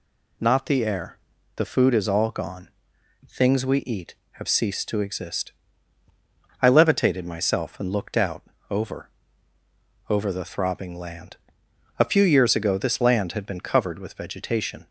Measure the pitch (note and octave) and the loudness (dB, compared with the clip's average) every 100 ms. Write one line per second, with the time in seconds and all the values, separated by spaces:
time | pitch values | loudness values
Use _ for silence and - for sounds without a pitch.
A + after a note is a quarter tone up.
0 | _ _ _ _ A#2 C3 - C3+ G#2+ G2 | _ _ _ _ 2 2 2 0 0 -2
1 | E2+ - _ _ _ - - - C3 A#2 | -6 -16 _ _ _ -6 -2 4 6 4
2 | G2+ G2+ A2 - F#2 F2+ F2+ _ _ _ | 2 2 2 -2 -8 -8 -16 _ _ _
3 | _ _ - - B2+ C3 C3 C#3 B2+ G#2 | _ _ -20 0 2 2 0 -2 -2 -6
4 | E2+ - _ - G#2 - G#2+ - - G#2+ | -6 -20 _ -12 -4 -2 -2 -4 -4 -4
5 | G2 - E2+ - - _ _ _ _ _ | -4 -6 -8 -8 -10 _ _ _ _ _
6 | _ _ _ _ _ _ B2+ C3+ D#3+ C3+ | _ _ _ _ _ _ 6 8 6 4
7 | G#2 F2 E2+ E2 - G2+ E2 - F#2 G2+ | 0 0 -8 -6 -2 -2 -4 -6 -4 -4
8 | - A#2 F#2 D#2 _ _ _ G#2 A2 D2 | -2 -2 -2 -4 _ _ _ -4 -4 -8
9 | - _ _ _ _ _ _ _ _ _ | -12 _ _ _ _ _ _ _ _ _
10 | _ G#2 G2+ F2+ E2+ - F#2 F2 F#2 F2 | _ 0 0 -4 -6 -2 -2 -2 -8 -8
11 | F2 E2+ G2 - _ _ _ _ _ - | -10 -12 -16 -20 _ _ _ _ _ -2
12 | A#2 G3 G3 C#3+ A#2+ A2 G2+ F#2+ A#2+ - | 0 4 4 4 4 2 0 0 -2 0
13 | B2 A#2+ F#2 G#2+ G2 F2+ - C3 G2+ E2+ | 2 2 0 -6 -8 -10 -2 -2 -2 -8
14 | F#2 - F2 F#2+ - A#2 - D#2 - | -12 -12 -12 -12 -4 -4 -4 -12 -18